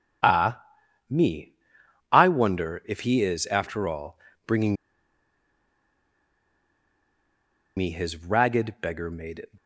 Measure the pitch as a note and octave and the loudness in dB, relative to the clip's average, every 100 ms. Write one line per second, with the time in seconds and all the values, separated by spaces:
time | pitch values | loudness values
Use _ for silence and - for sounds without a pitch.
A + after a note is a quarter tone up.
0 | _ _ G#2 F2 E2+ A#2+ _ _ _ _ | _ _ 2 4 0 -2 _ _ _ _
1 | _ C#3+ C#3+ D#2 - _ _ _ _ _ | _ 0 0 0 -12 _ _ _ _ _
2 | _ C#3+ F#3 D3+ G#2+ F2+ E2 F2 - G#2 | _ 6 6 4 2 2 -4 -6 -8 -4
3 | A#2+ B2+ G2 E2+ - G2+ F#2+ A2 F#2+ D2+ | 0 2 2 0 -2 -2 -2 -4 -4 -4
4 | D2+ _ - _ - A2+ G#2+ G2+ _ _ | -10 _ -20 _ -4 0 0 -2 _ _
5 | _ _ _ _ _ _ _ _ _ _ | _ _ _ _ _ _ _ _ _ _
6 | _ _ _ _ _ _ _ _ _ _ | _ _ _ _ _ _ _ _ _ _
7 | _ _ _ _ _ _ _ - F2+ E2 | _ _ _ _ _ _ _ -4 -4 -4
8 | F2 D#2+ F2 G#2+ B2 A#2 A2+ - E2+ E2 | -8 -8 -2 2 2 2 -2 -6 -8 -6
9 | E2+ E2 E2 E2 - G2 | -8 -10 -12 -14 -16 -20